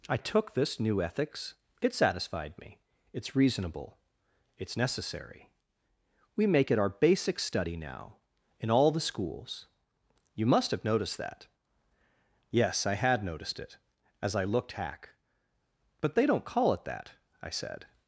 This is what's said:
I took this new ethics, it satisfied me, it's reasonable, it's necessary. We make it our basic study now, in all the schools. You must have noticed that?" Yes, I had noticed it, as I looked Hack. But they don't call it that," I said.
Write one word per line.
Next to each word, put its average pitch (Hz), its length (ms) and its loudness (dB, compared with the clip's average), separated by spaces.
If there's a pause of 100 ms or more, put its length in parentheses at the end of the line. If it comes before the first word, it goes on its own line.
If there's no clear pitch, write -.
I 135 80 0
took - 380 0
this 135 240 0
new 110 200 2
ethics, - 540 -4 (260)
it 247 140 0
satisfied 87 640 -2
me, - 220 -20 (340)
it's - 220 -10
reasonable, 98 640 0 (600)
it's - 220 -8
necessary. - 720 -6 (880)
We 214 100 4
make 147 240 6
it 113 80 6
our 101 100 4
basic 175 480 4
study 85 380 -4
now, 69 400 -10 (460)
in 113 100 0
all 143 220 6
the 160 80 -2
schools. - 640 -8 (680)
You 107 100 0
must 196 260 4
have - 140 -4
noticed 107 320 0
that?" - 300 -10 (1000)
Yes, 110 380 0
I 101 80 0
had 117 300 2
noticed 80 340 -8
it, - 180 -16 (440)
as 101 160 -2
I 95 80 0
looked 113 280 -2
Hack. - 420 -8 (840)
But 147 160 -4
they 269 100 4
don't - 280 0
call 226 200 4
it 87 120 -4
that," - 260 -10 (320)
I - 60 -10
said. - 400 -10 (200)